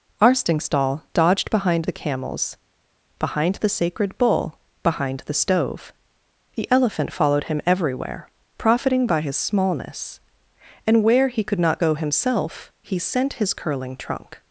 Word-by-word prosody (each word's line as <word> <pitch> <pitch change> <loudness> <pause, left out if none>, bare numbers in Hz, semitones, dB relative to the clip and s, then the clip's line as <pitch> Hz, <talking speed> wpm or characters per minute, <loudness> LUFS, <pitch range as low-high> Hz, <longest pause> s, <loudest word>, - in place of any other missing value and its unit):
Arstingstall 155 - +3
dodged 175 +4 +3
behind 175 -6 +1
the - - -3
camels, 135 -4 -4 0.6
behind 170 +6 0
the 210 - 0
sacred 190 +2 -1
bull, 235 -10 +1 0.3
behind 140 -5 -1
the 150 - -4
stove. 185 +3 0 0.6
The - - -4
elephant 255 -3 +2
followed 145 -3 +2
him 155 -2 -2
everywhere, 145 - -1 0.3
profiting 255 +2 +2
by 160 -7 +2
his 140 -3 -3
smallness, 190 -3 -2 0.7
and 225 0 +5
where 250 +5 +5
he 230 -4 -2
could 205 -2 -2
not 170 0 +1
go 160 -3 +3
himself 155 - -1
he 190 - -4
sent 255 +9 -1
his 210 -5 0
curling 130 -4 -5
trunk. - - -9
175 Hz, 135 wpm, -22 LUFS, 150-220 Hz, 0.7 s, and